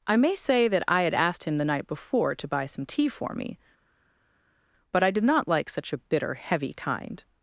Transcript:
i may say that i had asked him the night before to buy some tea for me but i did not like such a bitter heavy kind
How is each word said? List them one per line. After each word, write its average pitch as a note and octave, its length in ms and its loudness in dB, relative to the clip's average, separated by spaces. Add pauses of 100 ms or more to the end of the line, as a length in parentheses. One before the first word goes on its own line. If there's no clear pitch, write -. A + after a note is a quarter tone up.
i G#3+ 100 4
may D#4 180 4
say B3 320 2
that G3 200 2
i F3+ 160 4
had E3+ 100 2
asked F3 300 0
him D#3 140 0
the D3 80 0
night D3 200 0
before D3+ 500 -2
to - 120 -10
buy C#3 180 -2
some C#3 220 -10
tea D4 200 0
for - 260 -6
me - 260 -8 (1300)
but F#3 120 4
i F#3+ 80 4
did G#3 120 0
not C#4+ 240 2
like D#3+ 220 0
such - 240 -6
a C#3+ 40 -4
bitter - 380 -2
heavy D3 380 -4
kind - 500 -6 (200)